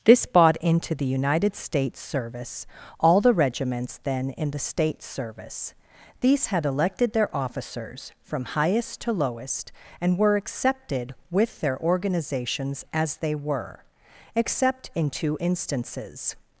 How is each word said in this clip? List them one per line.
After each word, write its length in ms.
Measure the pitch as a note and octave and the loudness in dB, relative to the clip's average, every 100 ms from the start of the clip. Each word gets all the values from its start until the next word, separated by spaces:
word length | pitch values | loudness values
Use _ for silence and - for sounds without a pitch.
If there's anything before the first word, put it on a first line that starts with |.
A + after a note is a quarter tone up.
This 200 | - B3 | 8 6
bought 320 | - F3 E3 D#3+ | 8 6 6 6
into 380 | E3+ E3 - | 2 2 0
the 100 | C#3+ | -2
United 500 | C3+ C3 C#3 D#3+ G3+ | 0 0 0 2 0
States 460 | - - C#3+ C3+ - | -2 -2 0 0 -4
service 640 | - C#3 A#2 A#2+ A#2+ - - - - - | -6 -4 -4 -8 -10 -12 -16 -18 -20 2
all 220 | D#3+ F#3 | 4 6
the 120 | A#3 | 6
regiments 680 | F#3+ C3+ - B2+ B2 B2 - | 6 2 2 -2 -2 -6 -6
then 280 | C#3 C3 C3 | -4 -2 -2
in 200 | - D3 | -2 -4
the 80 | C#3+ | -2
State 440 | - - D#3 - | -4 0 0 -2
service. 720 | - - A#2 A2 - - - - _ - - _ | -10 -8 -8 -8 -12 -12 -12 -14 _ -20 -20 _
These 260 | B3+ C4+ - | 2 2 2
had 180 | F#3+ | 0
elected 480 | D3 C3+ F3 - A#3+ | 0 0 0 2 0
their 220 | A3 G#3+ | 2 0
officers 760 | C#3+ C3 - - A#2+ A2+ C3 - _ | 0 -4 -6 -8 -10 -10 -14 -18 _
from 200 | _ C#3 | _ -6
highest 560 | B2 D#3 D#3+ A3 - - | -4 0 2 0 -2 -6
to 120 | - | -4
lowest 580 | G3+ C3+ A#2 B2+ - - - - - | 0 0 -2 -8 -8 -10 -18 -20 -4
and 180 | F3+ F3+ | 0 2
were 180 | G#3 | 2
accepted 800 | G#3 G3+ - C4 C4+ - C3 B2 - _ | 2 -2 -2 -2 -2 -4 -6 -6 -12 _
with 320 | F3 A3+ - | 0 0 0
their 180 | D3 C3 | -2 0
organizations 1040 | E3 F3+ G3 F3+ D3+ F#3 B2 - C3+ C#3 - | 0 0 0 -2 -2 -4 -4 -4 -4 -6 -6
as 240 | D#3+ D#3+ - | -2 -2 -2
they 180 | D#3 | -4
were, 480 | D3+ D3 C3+ F2 - _ _ _ - - | -4 -2 -4 -4 -14 _ _ _ -20 -4
except 540 | A3+ A#3 - C4 C4 - | -4 -2 0 0 0 -8
in 140 | E3+ D3+ | -2 -2
two 280 | - D3+ D#3 | -2 -4 -2
instances. 960 | E3+ F3+ - C3 A#2 - G#2 - - - _ _ | -2 -2 -2 -4 -6 -10 -12 -10 -10 -12 _ _